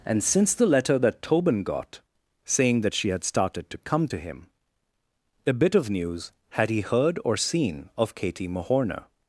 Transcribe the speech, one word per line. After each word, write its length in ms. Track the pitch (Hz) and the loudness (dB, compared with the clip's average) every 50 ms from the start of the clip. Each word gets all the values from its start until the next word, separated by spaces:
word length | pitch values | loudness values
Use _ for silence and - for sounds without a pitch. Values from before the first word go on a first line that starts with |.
| _ | _
And 180 | - 107 107 - | 0 0 0 2
since 300 | - - 185 208 - - | 2 4 4 4 2 2
the 120 | - 240 | 2 4
letter 320 | 202 143 131 127 - 143 127 | 4 4 4 4 2 2 4
that 220 | 127 113 - _ | 4 2 2 _
Tobin 420 | - - 156 170 180 175 123 101 90 | -2 0 0 2 2 2 0 0 -2
got 380 | - 73 69 - _ - - _ _ _ _ _ _ _ _ _ | -4 -6 -6 -8 _ -18 -20 _ _ _ _ _ _ _ _ _
saying 360 | - - - 131 123 120 117 | -4 0 2 2 2 2 2
that 120 | 107 101 - | 0 0 -2
she 160 | - - 104 | 0 -2 -2
had 140 | 92 90 - | -2 -2 -4
started 460 | - - 113 95 90 - 87 82 _ | -2 0 0 0 0 -2 -8 -10 _
to 80 | - | -14
come 300 | - _ - 151 156 165 | -14 _ -2 0 0 0
to 100 | 139 - | -2 -4
him 300 | 82 78 87 71 67 90 _ _ _ _ _ _ _ _ _ _ _ _ _ _ _ _ _ _ _ _ | -8 -8 -10 -12 -14 -18 _ _ _ _ _ _ _ _ _ _ _ _ _ _ _ _ _ _ _ _
a 80 | 143 127 | -2 2
bit 220 | 117 151 185 202 | 2 2 4 4
of 140 | 196 135 104 | 2 2 2
news 420 | 101 90 85 85 87 85 - - _ _ _ _ | -2 -2 -2 -2 -6 -8 -10 -14 _ _ _ _
had 180 | - - 113 107 | 0 0 0 2
he 120 | 113 107 | 0 -2
heard 380 | 101 - 120 120 135 165 175 - - | 0 0 0 2 2 2 -2 -2 -2
or 140 | 123 107 | -2 -2
seen 520 | - - - - 170 147 101 76 71 - - _ | 0 -2 -2 0 0 -2 -2 -4 -8 -14 -12 _
of 180 | - 113 - - | -2 -2 -2 -2
Katie 320 | - - 92 82 - 95 | -6 -6 -6 -4 -6 -8
Mahorner. 580 | 87 90 90 87 - 127 135 131 98 78 - - _ _ _ _ | -6 -4 -6 -2 0 0 0 0 -2 -6 -8 -12 _ _ _ _